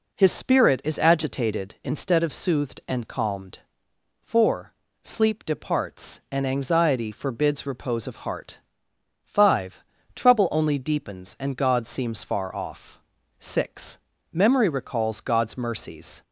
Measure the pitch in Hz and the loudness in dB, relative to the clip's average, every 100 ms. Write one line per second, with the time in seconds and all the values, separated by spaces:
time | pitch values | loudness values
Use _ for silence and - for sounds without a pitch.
0 | _ - 190 - - 262 208 131 - 151 | _ 2 2 2 2 4 6 4 -2 2
1 | 160 170 156 - 113 101 98 - 139 123 | 4 4 0 0 0 -2 -6 -8 -6 -6
2 | - 170 160 - - 151 147 - - 127 | 0 0 0 -2 0 0 -2 -8 -6 -6
3 | 113 - 110 98 95 - _ _ _ _ | -4 -2 -2 -2 -8 -18 _ _ _ _
4 | _ _ _ 226 202 95 92 _ _ _ | _ _ _ 2 2 0 -8 _ _ _
5 | - - 220 214 - 147 - 156 92 - | -16 0 0 0 -6 -6 -2 -2 -2 -8
6 | - - _ 135 135 135 131 165 165 127 | -16 -16 _ -2 0 -2 0 2 4 2
7 | 110 107 139 117 147 143 - 127 135 117 | -2 -4 -6 0 0 0 -8 -6 -2 -2
8 | 117 - 120 87 - - _ _ _ _ | -4 -8 -6 -6 -10 -20 _ _ _ _
9 | _ _ _ - 202 120 92 - _ _ | _ _ _ 4 4 4 -2 -14 _ _
10 | _ - 247 226 190 160 156 143 131 151 | _ 2 4 6 4 2 2 0 -2 -4
11 | - 95 90 - 139 131 135 123 113 - | -4 -12 -14 -6 -6 0 2 0 -2 -4
12 | 120 110 - 104 95 101 87 - - - | -4 -4 -4 -4 -2 -6 -8 -10 -20 -20
13 | _ _ _ _ - - - - - - | _ _ _ _ -4 -4 -4 -10 -16 -16
14 | _ _ _ 165 214 269 208 139 - 120 | _ _ _ 2 2 4 2 0 -2 -2
15 | 110 110 - 113 113 - 120 110 - 78 | -2 -2 0 0 0 -4 -4 -4 -8 -12
16 | - - _ | -14 -16 _